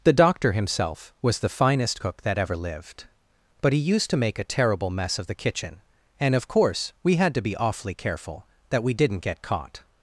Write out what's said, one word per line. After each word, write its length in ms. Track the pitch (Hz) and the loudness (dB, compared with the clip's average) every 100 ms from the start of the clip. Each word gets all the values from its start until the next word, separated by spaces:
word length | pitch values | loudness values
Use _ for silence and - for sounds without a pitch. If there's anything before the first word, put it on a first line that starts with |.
The 100 | 170 | 6
Doctor 400 | 143 170 180 123 | 6 6 4 0
himself 600 | 98 101 - 85 78 - _ | 0 -2 -2 -4 -6 -16 _
was 180 | 123 - | -2 0
the 100 | 107 | -4
finest 520 | - 131 139 117 - | 2 2 2 -2 -4
cook 220 | 95 - | -6 -4
that 180 | 107 101 | -4 -2
ever 160 | 95 | -2
lived. 500 | 85 87 78 - - - _ _ _ _ _ | -4 -6 -10 -14 -20 -20 _ _ _ _ _
But 120 | 147 | 2
he 60 | 143 | 2
used 300 | 151 214 - | 2 0 0
to 60 | 147 | 0
make 220 | 113 - | 0 -2
a 60 | |
terrible 460 | - - 120 95 95 | -4 0 2 2 -2
mess 280 | 92 92 - | -2 -4 -4
of 80 | 90 | -6
the 80 | |
kitchen; 460 | - 127 - 87 85 _ _ _ _ | -4 -4 -4 -10 -14 _ _ _ _
and 140 | 139 | 2
of 120 | 131 - | 2 2
course 460 | 220 156 - - _ | 2 2 0 -8 _
we 140 | 175 170 | 2 4
had 180 | 185 | 2
to 60 | 127 | 0
be 160 | 104 95 | -4 -2
awfully 380 | 113 - 98 | -2 -2 -8
careful 520 | 90 113 82 - 76 - _ _ | -4 -4 -4 -8 -14 -16 _ _
that 140 | 127 | 0
we 100 | 120 | 0
didn't 260 | 117 143 98 | 2 0 0
get 220 | 95 78 | -4 -6
caught. 420 | - 92 65 - _ _ | -4 -4 -4 -18 _ _